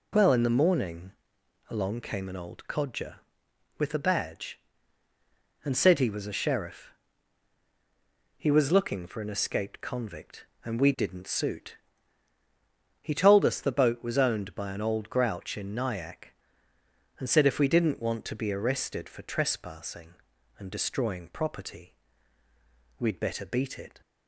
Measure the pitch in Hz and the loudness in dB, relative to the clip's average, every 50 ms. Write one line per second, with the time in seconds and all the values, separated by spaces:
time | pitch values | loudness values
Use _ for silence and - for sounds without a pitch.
0 | _ _ - 208 208 165 131 120 117 117 117 123 151 185 185 147 101 87 82 85 | _ _ 2 4 6 6 6 6 4 4 4 4 4 4 4 2 0 -2 -6 -8
1 | 90 95 - _ _ _ _ _ _ _ _ _ _ - 120 107 95 98 110 120 | -12 -14 -16 _ _ _ _ _ _ _ _ _ _ -6 -4 -2 -2 -2 -2 -4
2 | - - - 98 95 95 92 92 87 90 101 - - - - 156 147 131 - - | -4 -4 -4 -4 -4 -4 -6 -6 -8 -8 -12 -14 -12 -6 -4 -4 -4 -4 -6 -8
3 | - 76 - - _ _ _ _ _ _ _ _ _ _ _ _ 151 143 - 143 | -8 -8 -10 -18 _ _ _ _ _ _ _ _ _ _ _ _ -4 -2 -2 -2
4 | 139 185 180 139 85 78 80 - - - - _ _ _ _ _ _ _ _ _ | 0 0 0 0 -2 -4 -8 -12 -12 -12 -12 _ _ _ _ _ _ _ _ _
5 | _ _ _ _ _ _ _ _ _ _ _ _ _ 147 127 - - 185 175 139 | _ _ _ _ _ _ _ _ _ _ _ _ _ -4 -2 4 6 6 6 6
6 | 131 113 101 104 98 104 98 - - 151 135 110 87 85 - - - - _ _ | 2 0 0 -4 -6 -6 -6 -2 -2 0 0 0 -2 -6 -12 -16 -20 -20 _ _
7 | _ _ _ _ _ _ _ _ _ _ _ _ _ _ _ _ _ _ _ _ | _ _ _ _ _ _ _ _ _ _ _ _ _ _ _ _ _ _ _ _
8 | _ _ _ _ _ _ _ _ - 156 143 156 143 135 165 196 - - 110 92 | _ _ _ _ _ _ _ _ 2 4 6 6 4 6 4 2 4 2 -6 -6
9 | 87 - - 117 104 104 101 - - - - 117 98 - - - - - 131 123 | -6 -8 -8 -6 -6 -4 -4 -4 -6 -2 -2 -4 -4 -4 -8 -12 -8 -6 -4 -4
10 | 120 98 87 78 - _ - - - _ _ _ - 117 113 117 135 143 131 - | -4 -6 -8 -12 -14 _ -20 -20 -20 _ _ _ -8 -6 0 4 4 4 4 2
11 | 110 90 90 92 92 - - - 151 131 87 - _ - - _ _ _ _ _ | -2 -2 -2 -10 -10 -6 -4 -2 -2 -2 -4 -6 _ -18 -20 _ _ _ _ _
12 | _ _ _ _ _ _ _ _ _ _ _ _ _ _ _ _ _ _ _ _ | _ _ _ _ _ _ _ _ _ _ _ _ _ _ _ _ _ _ _ _
13 | _ - 147 - 180 196 208 202 160 123 - - - 143 - - 131 120 120 - | _ -6 -2 6 8 8 8 10 8 4 2 2 -2 0 2 4 4 4 2 0
14 | - 117 117 139 135 123 113 107 98 95 - - 101 98 95 101 107 113 110 110 | -6 -2 2 2 4 4 2 0 -2 -6 -6 -6 -6 -4 -4 -2 -2 0 0 -2
15 | 104 - - 127 127 110 90 87 - - - 113 98 98 104 117 131 131 110 92 | -4 -2 0 2 2 2 0 -4 -6 -8 -8 -8 -6 -6 -4 -4 -2 -2 -2 -4
16 | 82 82 - _ - - _ _ _ _ _ _ _ _ _ _ _ _ _ _ | -6 -8 -12 _ -20 -20 _ _ _ _ _ _ _ _ _ _ _ _ _ _
17 | _ _ _ - 135 123 - 156 139 139 - - 147 135 160 175 170 160 135 - | _ _ _ -8 -6 2 2 4 4 4 4 4 2 4 4 4 4 2 0 0
18 | 113 113 113 113 - - 117 107 110 104 98 98 104 123 131 - - - - 90 | -2 -2 -2 -2 -6 -10 -8 -4 -4 -2 -2 0 -2 -2 -2 -2 -6 -6 -6 -8
19 | 85 - - - - - - - 151 - - - - 90 80 80 - - - 90 | -8 -8 -14 -16 -14 -6 -4 -4 -2 -2 -4 -6 -8 -14 -14 -12 -12 -12 -12 -14
20 | 80 80 87 _ _ _ _ _ _ _ _ - 101 95 104 101 - - - - | -16 -18 -20 _ _ _ _ _ _ _ _ -12 -10 -8 -6 -6 -6 -4 -2 0
21 | 123 110 95 90 87 - - - 156 151 - - 98 - - 85 85 - _ _ | 0 0 -2 -4 -8 -12 -6 -4 -4 -4 -4 -8 -12 -12 -12 -14 -18 -20 _ _
22 | _ _ _ _ _ _ _ _ _ _ _ _ _ _ _ _ _ _ _ _ | _ _ _ _ _ _ _ _ _ _ _ _ _ _ _ _ _ _ _ _
23 | 120 113 95 - 110 95 - - 101 - - 127 135 131 - - 85 82 _ - | 0 0 0 0 -4 -4 -4 -6 -8 -4 -2 -2 -2 -2 -6 -12 -14 -14 _ -20
24 | _ _ _ _ _ | _ _ _ _ _